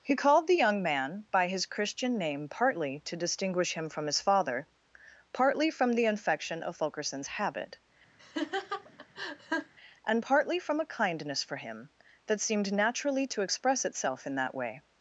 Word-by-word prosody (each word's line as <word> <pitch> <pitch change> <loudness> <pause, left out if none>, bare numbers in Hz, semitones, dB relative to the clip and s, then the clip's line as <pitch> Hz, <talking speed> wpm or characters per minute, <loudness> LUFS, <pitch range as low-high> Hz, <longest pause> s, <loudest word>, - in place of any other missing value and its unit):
He 280 - +2
called 290 +5 +6
the 365 -1 +6
young 210 - +4
man 155 +5 -1
by 185 -2 +4
his 185 0 -1
Christian 235 +4 -1
name 150 -5 -3
partly 155 - 0
to 170 +2 -8
distinguish 180 +1 0
him 160 -1 -5
from 155 0 -6
his 145 - +3
father, 195 -2 +2 0.7
partly 275 +4 +3
from 255 -5 +2
the 235 0 +3
infection 165 -6 0
of 170 - -7
Fulkerson's 145 -3 -4
habit, - - -4 2.2
and 225 +1 +1
partly 295 +7 +3
from 310 -3 -2
a 320 - 0
kindness 160 - -1
for 145 - -8
him 115 +2 -11 0.4
that 215 -1 +1
seemed 205 -2 +1
naturally 255 +7 +1
to 225 -4 -3
express 255 +7 +2
itself 130 -1 -3
in 135 - -5
that 130 0 -1
way. 120 -4 -6
195 Hz, 155 wpm, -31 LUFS, 150-250 Hz, 2.2 s, called